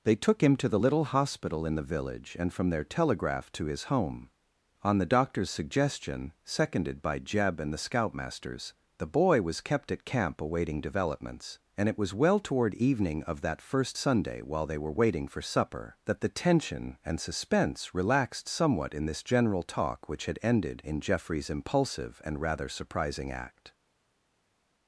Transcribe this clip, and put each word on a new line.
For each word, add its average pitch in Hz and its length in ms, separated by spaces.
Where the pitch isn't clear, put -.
They 110 120
took - 260
him 139 160
to 127 120
the 104 100
little 135 300
hospital 82 600
in 80 80
the 73 160
village 67 480
and 87 140
from 92 180
there 78 140
telegraphed 85 680
to 85 100
his 73 200
home. 71 460
On 101 160
the 90 140
doctor's 123 380
suggestion, 73 800
seconded 71 580
by 73 160
Jeb 92 400
and 76 140
the 78 120
scoutmasters, 67 920
the 82 100
boy 151 340
was 82 180
kept - 300
at - 140
camp 90 360
awaiting 78 400
developments, 69 800
and 104 120
it 107 100
was 95 160
well 170 240
toward 123 360
evening 104 500
of 76 160
that 80 200
first - 380
Sunday 71 460
while 76 240
they 76 120
were 76 140
waiting 82 360
for 76 140
supper, 60 640
that 104 160
the 107 80
tension 73 760
and 80 160
suspense - 760
relaxed 117 540
somewhat 107 440
in 76 140
this 78 160
general 110 400
talk 73 480
which - 160
had 85 160
ended 92 420
in 76 160
Jeffrey's 82 500
impulsive 73 720
and 76 180
rather 73 280
surprising 73 640
act. 62 400